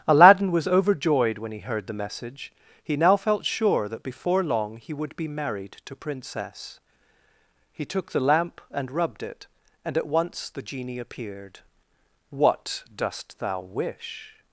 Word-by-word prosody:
Aladdin 185 Hz, +5 st, +10 dB
was 170 Hz, -1 st, +1 dB
overjoyed 160 Hz, -, +3 dB
when 110 Hz, +1 st, -8 dB
he 110 Hz, -, -9 dB
heard 110 Hz, -4 st, -5 dB
the -, -, -6 dB
message. 120 Hz, +5 st, -8 dB, 0.3 s
He 150 Hz, -, -2 dB
now 180 Hz, +6 st, +7 dB
felt 210 Hz, +1 st, 0 dB
sure 210 Hz, -, +2 dB
that 115 Hz, +2 st, -9 dB
before 180 Hz, +8 st, -1 dB
long 110 Hz, -, -2 dB
he 115 Hz, +7 st, -10 dB
would 150 Hz, 0 st, -6 dB
be 160 Hz, -, -5 dB
married 145 Hz, -11 st, -6 dB
to 135 Hz, -, -11 dB
Princess. 135 Hz, -2 st, -9 dB, 0.9 s
He 150 Hz, -, -6 dB
took 190 Hz, +4 st, -5 dB
the -, -, +1 dB
lamp 155 Hz, +6 st, +2 dB
and 135 Hz, -3 st, -5 dB
rubbed 170 Hz, +2 st, -2 dB
it, -, -, -10 dB, 0.4 s
and -, -, -5 dB
at -, -, 0 dB
once 165 Hz, +3 st, -1 dB
the 140 Hz, -, -10 dB
genie 125 Hz, -2 st, -8 dB
appeared. 100 Hz, -5 st, -11 dB, 0.7 s
"What -, -, +1 dB
dost -, -, -6 dB
thou 95 Hz, -1 st, -3 dB
wish?" 90 Hz, +1 st, -8 dB
140 Hz, 155 wpm, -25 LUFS, 115-170 Hz, 0.9 s, Aladdin